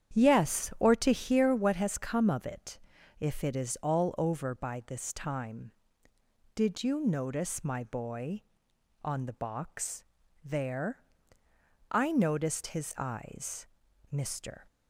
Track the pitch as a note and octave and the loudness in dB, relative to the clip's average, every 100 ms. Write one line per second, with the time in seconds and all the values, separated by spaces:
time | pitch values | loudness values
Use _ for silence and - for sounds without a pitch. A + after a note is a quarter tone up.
0 | _ A3 C4 C4 D3+ - - - A3 A#3 | _ 6 8 8 4 -2 -6 4 6 6
1 | - A#3+ - B3+ C4 B3 G3+ F3+ G3+ - | 4 2 4 4 4 4 2 2 -2 -2
2 | - A#3 A3 C3 - F#3+ - - - - | -2 2 2 2 -4 -12 -14 -16 -20 -20
3 | - - D3+ - D3 C3 B2 - D3+ D#3+ | -20 -4 -4 -2 -2 -2 -4 -4 0 2
4 | F3+ - E3 D#3+ C3 B2 B2+ B2 - B2+ | 2 2 0 0 -4 -4 -6 -8 -8 -8
5 | - - D#3 C3+ A2+ A2+ A#2+ _ _ _ | -8 -6 -4 -4 -6 -10 -14 _ _ _
6 | _ _ _ _ _ - A3 F3+ B3 D4 | _ _ _ _ _ 0 0 2 -2 0
7 | C#4+ D3 C3 C#3 F3 - D3+ B2+ A#2+ B2 | 2 0 -2 -2 -4 -4 -4 -4 -4 -6
8 | A#2+ A#2 C3 G#3 _ _ _ _ _ _ | -6 -6 -6 -8 _ _ _ _ _ _
9 | - C#3 B2+ A#2 A#2 A2 E3 - - - | -4 -4 -4 -6 -6 -6 -8 -8 -8 -8
10 | _ _ _ _ C#3+ D3+ C3 B2+ E3+ - | _ _ _ _ -6 -4 -2 -2 -4 -6
11 | _ _ _ _ _ _ _ _ _ A3+ | _ _ _ _ _ _ _ _ _ 2
12 | C#4+ D#4 E3 D3+ D#3+ - - E3 D3+ - | 4 4 4 2 0 -4 -6 -6 -6 -6
13 | C3+ A2+ - - - - - _ _ _ | -4 -6 -10 -12 -10 -12 -14 _ _ _
14 | _ C#3+ C3 - - - - _ | _ -4 -4 -6 -10 -14 -20 _